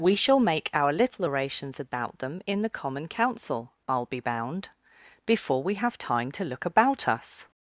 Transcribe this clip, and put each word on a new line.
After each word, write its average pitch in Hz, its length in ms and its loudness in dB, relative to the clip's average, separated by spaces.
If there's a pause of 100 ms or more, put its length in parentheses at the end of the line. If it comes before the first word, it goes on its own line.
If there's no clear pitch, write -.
we 185 140 6
shall 269 240 6
make 175 340 2
our 143 180 4
little 185 340 0
orations 139 540 -2
about 123 420 -6
them 151 260 -6
in 202 160 -2
the 220 80 -2
Common 139 360 -6
Council, 143 680 -4 (120)
I'll 123 200 0
be 127 160 -6
bound; 120 480 -4 (560)
before 139 360 2
we 190 120 -2
have 226 240 -2
time 120 340 -2
to 190 140 -6
look 127 180 -6
about 240 420 4
us! - 440 -4 (180)